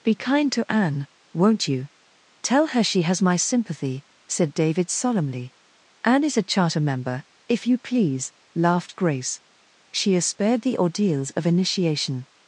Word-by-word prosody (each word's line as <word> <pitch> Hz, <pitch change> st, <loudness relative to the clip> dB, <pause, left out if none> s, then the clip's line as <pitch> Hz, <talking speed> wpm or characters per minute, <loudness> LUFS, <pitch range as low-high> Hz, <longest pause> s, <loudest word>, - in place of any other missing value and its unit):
"Be 220 Hz, -1 st, +3 dB
kind 280 Hz, +4 st, +1 dB
to 230 Hz, -, 0 dB
Anne, 160 Hz, -10 st, 0 dB, 0.3 s
won't 205 Hz, +5 st, +3 dB
you. 135 Hz, -1 st, -3 dB, 0.5 s
Tell 285 Hz, +7 st, +3 dB
her 245 Hz, -7 st, +2 dB
she 185 Hz, -1 st, +2 dB
has 185 Hz, +3 st, 0 dB
my 180 Hz, -2 st, +4 dB
sympathy," 165 Hz, -, -1 dB, 0.2 s
said 165 Hz, -6 st, -1 dB
David 170 Hz, +1 st, +1 dB
solemnly. 140 Hz, -, -2 dB, 0.5 s
"Anne 260 Hz, +6 st, +5 dB
is 295 Hz, -5 st, 0 dB
a 225 Hz, -, +4 dB
charter 175 Hz, -3 st, +1 dB
member, 130 Hz, -2 st, -3 dB, 0.2 s
if 235 Hz, -1 st, -1 dB
you 250 Hz, +1 st, +4 dB
please," 175 Hz, -, -1 dB, 0.2 s
laughed 170 Hz, +1 st, +1 dB
Grace. 140 Hz, -8 st, -2 dB, 0.5 s
"She 200 Hz, -, +2 dB
is 175 Hz, -3 st, +2 dB
spared 225 Hz, +4 st, +1 dB
the 250 Hz, 0 st, -1 dB
ordeals 165 Hz, -6 st, 0 dB
of 170 Hz, -, -4 dB
initiation. 165 Hz, -7 st, 0 dB
180 Hz, 155 wpm, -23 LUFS, 145-225 Hz, 0.5 s, Anne